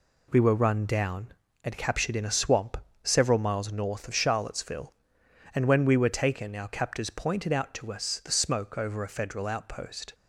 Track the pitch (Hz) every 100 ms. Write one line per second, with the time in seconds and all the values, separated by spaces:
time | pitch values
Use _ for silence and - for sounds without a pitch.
0 | _ _ _ 127 117 110 117 107 104 107
1 | 98 92 113 - _ _ 120 107 - -
2 | - 113 104 - - 117 107 - - _
3 | - - 127 117 107 101 104 104 101 104
4 | - - 143 113 107 - - 80 - _
5 | _ _ _ _ - 139 127 139 135 131
6 | 123 - 139 135 104 101 101 - 123 -
7 | 110 - - 196 175 143 139 - 110 101
8 | - - - - - 120 98 - 107 107
9 | 98 - 101 104 104 110 - - 90 -
10 | - _